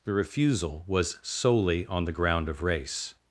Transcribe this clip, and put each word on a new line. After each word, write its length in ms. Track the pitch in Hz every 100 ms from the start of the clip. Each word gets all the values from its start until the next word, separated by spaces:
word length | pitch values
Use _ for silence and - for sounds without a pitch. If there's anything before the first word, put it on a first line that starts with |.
The 100 | -
refusal 680 | 101 92 - 147 110 85 78 90
was 320 | 95 87 -
solely 640 | - - 127 117 92 85
on 200 | - 90
the 60 | 85
ground 380 | 82 87 82 80
of 140 | 73
race. 500 | 87 82 67 - - - _